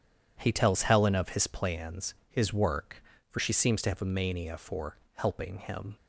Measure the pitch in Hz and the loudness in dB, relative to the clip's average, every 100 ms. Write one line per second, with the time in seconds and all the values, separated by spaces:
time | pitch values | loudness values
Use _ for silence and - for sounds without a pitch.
0 | _ _ _ - 117 - 110 92 - 110 | _ _ _ -2 0 4 2 2 4 6
1 | 104 98 87 104 - - 95 82 82 85 | 6 2 0 -2 -4 -2 -4 -4 -8 -8
2 | - - _ - 101 104 101 73 - - | -10 -14 _ -2 0 2 2 0 -6 -20
3 | - - _ - - - 127 107 104 95 | -20 -20 _ -6 -2 2 2 2 0 -2
4 | 95 95 92 90 82 80 - 87 73 - | -2 0 0 -2 -6 -10 -8 -6 -6 -10
5 | _ - 107 - 85 98 - 98 101 107 | _ -4 -2 -2 -8 -8 -8 -8 -8 -12